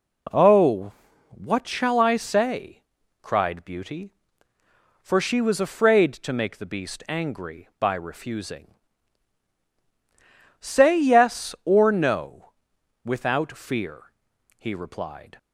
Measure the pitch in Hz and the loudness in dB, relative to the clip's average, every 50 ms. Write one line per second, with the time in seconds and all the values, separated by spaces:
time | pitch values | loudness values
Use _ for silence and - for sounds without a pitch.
0 | _ _ _ _ _ - - 131 175 202 208 202 185 139 113 95 98 101 _ _ | _ _ _ _ _ -4 0 4 6 6 6 6 4 2 0 -2 -8 -14 _ _
1 | _ _ _ _ _ _ - - 90 135 202 254 _ - - - 247 247 247 240 | _ _ _ _ _ _ -20 -18 -6 -4 -4 -4 _ -8 -6 -4 -2 0 2 2
2 | 226 226 233 226 - - - 202 226 254 226 - - - - _ _ _ _ _ | 2 2 2 -2 -4 0 0 0 0 0 -6 -8 -10 -14 -20 _ _ _ _ _
3 | _ _ _ _ _ - 113 104 95 87 85 85 _ - 90 87 95 - 147 165 | _ _ _ _ _ -2 0 0 0 0 -4 -8 _ -12 -12 -12 -10 -12 -12 -14
4 | 202 196 _ _ _ _ _ _ _ _ _ _ _ _ _ _ _ _ _ _ | -14 -16 _ _ _ _ _ _ _ _ _ _ _ _ _ _ _ _ _ _
5 | _ - 190 190 - - 247 247 233 226 202 170 196 - - - 220 220 220 214 | _ 0 0 0 0 0 -2 0 0 0 -2 -2 -4 -8 -2 2 4 6 6 6
6 | 180 151 123 - - - 131 120 113 98 - _ 107 90 107 98 92 90 - - | 4 2 -2 -8 -8 -6 -4 -4 -4 -4 -6 _ -12 -10 -8 -10 -8 -10 -14 -16
7 | - - 151 165 165 151 107 95 90 80 80 82 - _ _ _ 113 101 95 90 | -12 -10 -8 -6 -6 -8 -8 -10 -12 -14 -14 -16 -20 _ _ _ -2 -2 -2 -4
8 | 85 82 80 - - 123 113 107 95 - 85 71 71 _ _ _ _ _ _ _ | -8 -12 -16 -14 -12 -10 -10 -10 -10 -12 -14 -16 -18 _ _ _ _ _ _ _
9 | _ _ _ _ _ _ _ _ _ _ _ _ _ _ _ _ _ _ _ _ | _ _ _ _ _ _ _ _ _ _ _ _ _ _ _ _ _ _ _ _
10 | _ _ _ _ _ _ _ _ _ _ _ _ - - - 269 269 311 349 339 | _ _ _ _ _ _ _ _ _ _ _ _ -16 -4 4 6 6 6 6 2
11 | 294 262 240 233 247 233 - - - - - _ _ 165 190 208 214 220 214 185 | 2 6 6 6 6 4 -2 -10 -12 -14 -14 _ _ 2 4 4 4 4 2 2
12 | 156 135 110 87 73 69 - - _ _ _ _ _ _ _ _ _ _ _ _ | 0 0 0 -2 -4 -12 -18 -20 _ _ _ _ _ _ _ _ _ _ _ _
13 | _ 117 127 123 - 127 123 143 156 139 - - - - 135 117 98 80 76 64 | _ -6 -6 -4 -2 -2 -2 -2 -4 -6 -12 -20 -10 -6 -6 -6 -6 -8 -12 -18
14 | _ _ _ _ _ _ _ _ _ _ _ _ _ 117 104 87 87 82 - - | _ _ _ _ _ _ _ _ _ _ _ _ _ -10 -8 -8 -10 -12 -10 -10
15 | 90 78 73 71 71 - - _ _ _ | -10 -10 -10 -18 -20 -20 -20 _ _ _